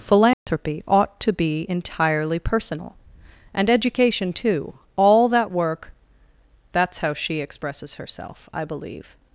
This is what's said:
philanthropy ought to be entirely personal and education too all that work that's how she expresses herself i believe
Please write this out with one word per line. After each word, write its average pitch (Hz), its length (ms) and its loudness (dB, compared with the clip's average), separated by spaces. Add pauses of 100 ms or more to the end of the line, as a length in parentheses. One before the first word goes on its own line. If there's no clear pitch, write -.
philanthropy 202 840 2
ought - 320 2
to - 120 2
be 160 360 -2
entirely 160 720 -2
personal 165 560 -2 (580)
and 202 160 0
education 233 640 2
too 185 420 -2 (200)
all 214 340 6
that 233 220 0
work 170 420 -4 (800)
that's 180 260 0
how 151 160 -2
she 156 260 -6
expresses 143 540 -10
herself - 580 -12
i 160 140 -6
believe 151 500 -12 (180)